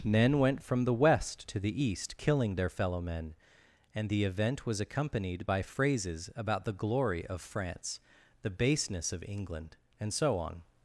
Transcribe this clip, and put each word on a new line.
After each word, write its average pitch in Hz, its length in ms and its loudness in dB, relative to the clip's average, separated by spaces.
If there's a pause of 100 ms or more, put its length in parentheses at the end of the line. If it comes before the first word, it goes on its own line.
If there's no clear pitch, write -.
Men 117 360 6
went 131 240 4
from 123 200 0
the 123 100 4
west 127 540 4
to - 120 -4
the 107 240 0
east - 360 -2
killing 131 380 2
their 90 140 0
fellow 90 320 -2
men, 82 320 -6 (640)
and 107 140 -4
the 104 140 2
event 104 420 0
was 107 140 -2
accompanied 101 680 -4
by 95 160 2
phrases 95 760 -2
about 104 280 -2
the 113 80 -2
glory 107 540 0
of 90 140 -6
France, - 600 -6 (420)
the 110 80 -2
baseness 113 600 0
of 87 140 -8
England, 90 500 -8 (220)
and 107 140 -4
so 131 260 2
on. 82 240 -6 (240)